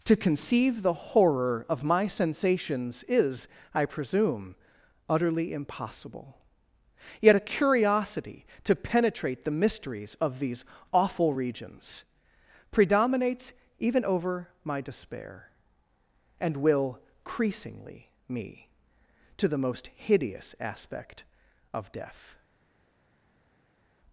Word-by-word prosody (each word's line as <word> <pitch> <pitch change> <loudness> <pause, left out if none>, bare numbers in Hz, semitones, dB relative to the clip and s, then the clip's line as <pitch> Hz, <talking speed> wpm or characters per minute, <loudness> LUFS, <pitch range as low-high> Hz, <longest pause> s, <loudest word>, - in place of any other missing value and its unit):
To 220 - +8
conceive 230 - +2
the 180 -3 -1
horror 125 - +4
of 160 -5 -2
my 175 +6 +3
sensations 160 - -1
is, 140 - +2 0.3
I 150 - +2
presume, 145 - -1 0.5
utterly 165 +1 +1
impossible; 145 -1 -10 0.8
yet 215 -2 +10
a 200 - +2
curiosity 210 -5 +1 0.2
to - - +3
penetrate 230 - 0
the 155 -1 -2
mysteries 145 - -1
of 145 -6 -1
these 130 -3 -4 0.3
awful 180 -4 +3
regions, 125 -3 -7 0.7
predominates 250 +5 +3 0.3
even 245 +2 +2
over 180 -1 -2 0.2
my 145 -3 -4
despair, - - -12 0.9
and 155 -4 -1
will 140 -3 +2 0.2
creasingly 220 -2 -5 0.2
me - - -9 0.7
to 195 - +3
the 150 - -2
most 130 -1 -3
hideous 205 -2 0
aspect - - -10 0.5
of - - -8
death. - - -14
175 Hz, 95 wpm, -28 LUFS, 140-215 Hz, 0.9 s, yet